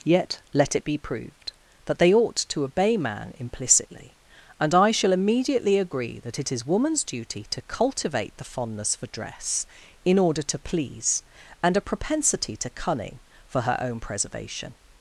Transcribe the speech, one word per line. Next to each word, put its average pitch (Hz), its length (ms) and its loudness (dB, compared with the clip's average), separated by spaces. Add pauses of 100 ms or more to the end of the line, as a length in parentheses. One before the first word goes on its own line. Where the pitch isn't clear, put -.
Yet 170 360 2 (140)
let - 220 4
it - 80 0
be 151 140 -2
proved, - 560 -8 (320)
that - 140 -2
they 175 140 8
ought 226 240 4 (120)
to 151 140 -2
obey 190 340 2
man 110 420 -4
implicitly, - 760 0 (440)
and 151 140 2
I 196 180 8
shall 208 200 2
immediately 208 640 2
agree 139 460 -4
that 120 160 -8
it 139 120 -4
is 117 140 -4
woman's 254 380 2
duty 113 460 -8
to - 120 -6
cultivate - 800 -2
the - 80 -12
fondness 110 500 -4
for - 120 -8
dress, - 600 -6 (380)
in 185 140 6
order 156 240 2
to - 160 -6
please, - 640 -4 (400)
and 180 140 2
a 196 40 4
propensity - 760 -2
to - 120 -8
cunning 113 520 -4 (260)
for 131 140 0
her 117 200 0
own 120 180 -4
preservation. - 760 -8 (260)